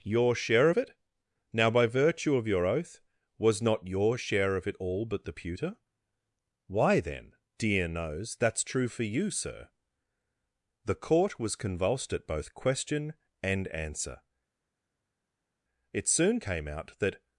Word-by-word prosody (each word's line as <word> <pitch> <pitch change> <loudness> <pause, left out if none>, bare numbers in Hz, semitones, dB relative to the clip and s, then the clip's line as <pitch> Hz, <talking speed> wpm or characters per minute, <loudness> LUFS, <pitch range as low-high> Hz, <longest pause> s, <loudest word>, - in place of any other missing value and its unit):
"Your 120 +3 +3
share 115 +6 +5
of 170 - +3
it; 245 - -1 0.6
now 115 0 +5
by 120 0 +6
virtue 135 +3 +3
of 115 -3 -1
your 90 -4 +2
oath, 160 - -2 0.4
was 110 -1 +3
not 110 -5 +1
your 105 +6 +2
share 95 -4 +1
of 95 - -5
it - - -5
all 95 +4 -3
but 100 -3 -5
the - - -9
pewter?" 100 - -7 0.9
"Why, - - +4
then, - - -10 0.2
dear 100 -6 +1
knows, 85 +6 -6
that's 115 -2 +2
true 130 -2 -1
for 115 +1 -5
you, 130 - -1
sir." - - -5 1.1
The - - -1
Court 170 0 +2
was 110 -3 -2
convulsed 95 -3 -2
at - - -4
both - - -6
question 150 +4 -2 0.3
and 95 0 -1
answer. 80 -1 -6 1.7
It - - -5
soon 205 +9 +5
came 85 - -5
out 75 +2 -11
that - - -2
110 Hz, 150 wpm, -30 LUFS, 95-130 Hz, 1.7 s, by